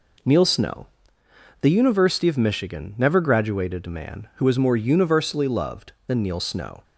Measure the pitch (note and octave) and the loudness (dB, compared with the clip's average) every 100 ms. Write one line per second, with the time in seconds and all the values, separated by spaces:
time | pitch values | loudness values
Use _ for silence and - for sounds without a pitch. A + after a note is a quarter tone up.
0 | _ _ - D3+ F#3 - F#2+ - - _ | _ _ 2 4 4 2 -2 -6 -16 _
1 | _ _ _ _ - _ C#3 F#3+ C4 G3 | _ _ _ _ -20 _ 2 4 2 4
2 | F#3 - E3+ C3+ A2 G2 F#2 D#2+ E2 G#2 | 2 2 -2 2 0 -2 -8 -10 -10 0
3 | C3+ F3+ D#3 A2+ G#2+ G2 F#2 F2 F2+ E2 | 2 2 2 2 2 -2 -4 -6 -8 -10
4 | D2+ - G#2+ - C3 B2+ C3 A#2+ A2+ E3 | -10 -14 -16 -2 0 2 2 2 2 2
5 | F3 D#3+ D#3 D3+ C#3 A2 C#2 A#1 - _ | 4 2 0 -2 -2 -2 -4 -8 -16 _
6 | - B2 G2+ E2+ - F#2 A#1 G1+ _ | -4 -2 0 -4 -4 -6 -8 -14 _